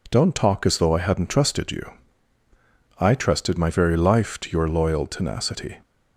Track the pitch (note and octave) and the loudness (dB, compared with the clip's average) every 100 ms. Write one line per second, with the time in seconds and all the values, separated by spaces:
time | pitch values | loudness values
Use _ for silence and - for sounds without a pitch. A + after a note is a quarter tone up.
0 | - A#2 F3 - G#2+ G2 F#2 - E2 E2 | 2 2 2 2 0 2 0 2 2 2
1 | F2+ F2+ F2+ C#3 C#3+ - - - - - | 0 -2 0 0 0 -2 -6 -10 -12 -20
2 | _ _ _ _ _ _ _ _ _ - | _ _ _ _ _ _ _ _ _ -2
3 | F#2 C3 - D2+ - F2 E2 F#2 E2+ E2+ | 0 2 0 -2 -2 -2 0 2 2 4
4 | F2+ A2+ G#2 - - E2 D#2+ E2 D#2+ D#2 | 4 2 0 -8 -6 -2 0 0 0 -2
5 | C#2 - E2 G1+ - - - - _ _ | -4 -4 -6 -4 -8 -8 -12 -14 _ _
6 | _ | _